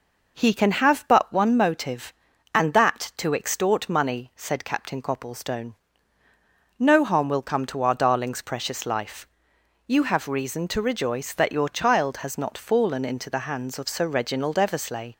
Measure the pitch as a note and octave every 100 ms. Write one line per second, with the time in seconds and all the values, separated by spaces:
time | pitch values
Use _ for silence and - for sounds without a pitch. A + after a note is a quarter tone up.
0 | _ _ _ - A#3+ G#3 G#3 F#3+ C4+ D4
1 | - A#3 - F3+ G#3 A#3+ F#3+ D#3+ - B2
2 | - _ _ _ _ - D#3+ F3 A3 -
3 | - - D#3+ D3 - - F#3+ G#3 - E3
4 | C#3 B2 B2+ - - C#3 - - - C3+
5 | C3+ C3 A#2+ A#2+ - A#2+ A#2 A2 _ _
6 | _ _ _ _ _ _ _ _ B3+ D#4
7 | B3+ E3+ C#3+ C#3 - C#3 C3 C#3 B2+ B2
8 | C3 B2 B2 B2 - A#2+ - B2+ A#2+ A2
9 | G#2 - - _ _ _ _ _ - C4+
10 | C#4 E3 - C#3 C3+ D#3 F3 G#3+ A3 A#3+
11 | C3 B2 - - - D3+ D3 - A#3 A#3
12 | C#3 - C#3+ - C#3 - - A#3 A3 C3+
13 | C3 B2+ - C3 D#3 C3+ B2+ B2+ C3+ -
14 | E3+ C#3 A#2+ C3 C#3+ D#3 G3 D#3+ - A#2+
15 | A#2